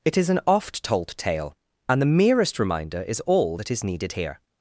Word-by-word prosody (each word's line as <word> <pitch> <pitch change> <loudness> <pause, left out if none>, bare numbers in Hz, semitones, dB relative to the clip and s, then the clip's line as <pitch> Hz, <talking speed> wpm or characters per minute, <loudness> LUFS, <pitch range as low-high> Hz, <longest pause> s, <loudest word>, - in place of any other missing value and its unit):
It 160 +3 +1
is 185 0 +3
an 180 - +3
"oft 200 +3 +2
told - - -2
tale," 75 -2 -4 0.3
and 130 +1 +3
the 140 - +3
merest 200 - +4
reminder 85 -4 -3
is 115 +3 -1
all 180 - +2
that 105 - -8
is 120 -3 -2
needed 90 -5 -5
here. - - -6
130 Hz, 210 wpm, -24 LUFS, -, 0.3 s, merest